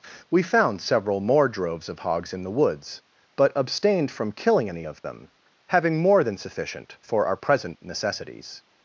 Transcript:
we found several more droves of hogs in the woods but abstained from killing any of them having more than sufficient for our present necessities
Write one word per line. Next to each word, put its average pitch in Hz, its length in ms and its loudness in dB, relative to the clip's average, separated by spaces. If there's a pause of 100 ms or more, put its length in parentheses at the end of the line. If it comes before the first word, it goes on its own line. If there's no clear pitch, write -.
(300)
we 180 100 4
found 175 400 2
several 101 380 2
more 131 280 4
droves 90 400 -4
of 87 120 -10
hogs 87 340 -2
in 92 80 -8
the 90 80 -8
woods 101 540 -2 (320)
but 139 200 4
abstained 151 540 0
from 107 220 -6
killing 175 360 2
any 85 200 -8
of 76 160 -12
them 62 320 -12 (380)
having 165 300 2
more 185 220 6
than 107 140 -2
sufficient - 640 -10
for 107 260 0
our 95 80 0
present 95 460 -2
necessities 87 840 -8 (220)